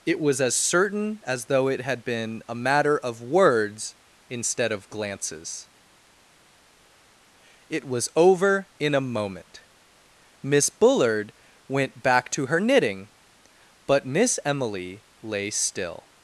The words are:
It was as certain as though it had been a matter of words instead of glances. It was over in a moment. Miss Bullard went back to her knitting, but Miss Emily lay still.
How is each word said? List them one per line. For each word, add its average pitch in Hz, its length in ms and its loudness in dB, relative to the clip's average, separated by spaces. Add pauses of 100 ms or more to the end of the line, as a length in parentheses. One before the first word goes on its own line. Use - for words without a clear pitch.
It 165 140 -2
was 143 220 0
as 123 140 0
certain 208 680 0
as 127 220 -6
though 135 220 2
it 131 140 -2
had 120 220 -6
been 113 460 -6
a 120 60 -8
matter 143 420 0
of 117 240 -8
words 120 760 0 (340)
instead 117 420 -4
of 101 180 -8
glances. 98 800 -10 (2000)
It 156 160 -6
was 127 320 -4
over 190 540 4 (100)
in 147 140 0
a 139 80 2
moment. 104 600 -6 (800)
Miss 143 280 2
Bullard 120 640 2 (340)
went 135 340 -2
back 123 300 2
to 143 140 -4
her 165 140 0
knitting, 135 500 0 (760)
but 139 200 2
Miss 185 400 0
Emily 104 580 -4 (180)
lay 104 280 -4
still. - 600 -6 (140)